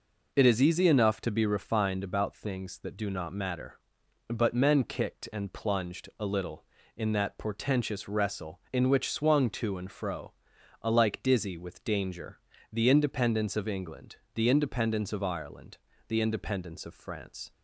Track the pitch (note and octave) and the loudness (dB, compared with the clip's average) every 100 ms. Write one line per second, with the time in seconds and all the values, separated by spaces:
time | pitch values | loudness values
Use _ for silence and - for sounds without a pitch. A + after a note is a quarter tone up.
0 | _ _ _ - B2+ A2+ C#3+ D#3+ F#3 C#3 | _ _ _ 4 6 6 4 6 6 6
1 | A2 - A#2+ G#2+ G#2+ G#2 - A2 G2 F#2+ | 6 4 -2 0 2 0 0 0 2 -2
2 | F#2+ G2+ G2+ _ G#2+ F#2+ F#2+ - F#2 F#2 | -2 -2 -2 _ -6 -6 -8 -10 -12 -6
3 | G#2 F#2+ E2+ F#2+ F#2+ E2+ C2 - _ _ | -4 -4 -4 -4 -4 -4 -10 -16 _ _
4 | _ _ - A#2 A#2+ A#2+ C3+ D3 A#2+ - | _ _ -10 0 0 2 2 2 0 -2
5 | G#2+ _ - G#2+ G2+ - G#2+ G2 F2+ F2+ | -4 _ -10 -6 -6 -4 -2 0 -2 -10
6 | - _ G#2 G2 F2+ D#2 _ _ _ - | -16 _ -2 -2 -4 -10 _ _ _ -4
7 | A2 G#2 G2+ - A2 G2+ - C3 - G#2 | -2 0 -2 -4 -8 -6 -2 0 -2 -6
8 | - G#2 G2+ - D#2 D#2+ _ B2+ B2+ C3+ | -4 -2 -2 -2 -12 -12 _ 0 2 2
9 | - - D#3 D3 B2 - G#2+ F#2+ F2+ - | 0 -2 2 2 2 -2 -4 -4 -8 -8
10 | G#2 E2+ F2+ _ _ _ - _ A2 A#2 | -6 -6 -10 _ _ _ -20 _ 2 4
11 | A2 - C3 B2 G#2+ E2+ F2+ - - G#2 | 2 2 2 2 0 -8 -10 -8 -2 0
12 | F#2+ F2 - - _ - _ A2 A#2 D3 | 0 -6 -12 -16 _ -20 _ 0 4 6
13 | D3 - A#2+ A2 G#2+ G#2+ G2+ F#2+ F2 C#2+ | 4 0 0 2 0 -2 -2 -4 -6 -12
14 | - - _ - A2+ C#3+ C#3+ B2 A2+ A2 | -16 -20 _ 0 4 4 2 0 0 0
15 | G#2 G2+ F#2+ E2+ D2+ D2+ C2+ - _ _ | -2 -2 -2 -4 -8 -14 -18 -20 _ _
16 | _ A2 A2 G#2+ - G2 F2 D#2+ E2+ - | _ 0 0 -2 -4 -4 -6 -12 -14 -14
17 | - D#2+ A1+ - - _ | -12 -12 -12 -16 -18 _